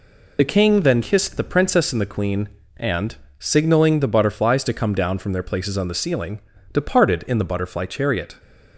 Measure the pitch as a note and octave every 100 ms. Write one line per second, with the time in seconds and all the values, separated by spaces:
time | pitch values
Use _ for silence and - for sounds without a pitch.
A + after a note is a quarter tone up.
0 | _ _ - - C#3 G3+ G#3+ G#3 D3+ A#2+
1 | - G3 - - - F3+ F#3 F3+ - A#2+
2 | G2+ - G2+ G2+ G2+ - _ - A#2 F2
3 | G#2+ - - _ - D#3 D#3+ D#3+ D#3+ D#3
4 | C3+ A2 G#2 - A2 B2+ - - A2 G2
5 | F2+ F#2+ G2+ F#2 - F#2+ G2 G2 F2+ E2+
6 | E3 D#3 E2+ G#2 _ - - - - B3+
7 | F3 E2+ - A#2 F2 G2+ F2+ - F#2 -
8 | C#3+ G#2 D2 - - - _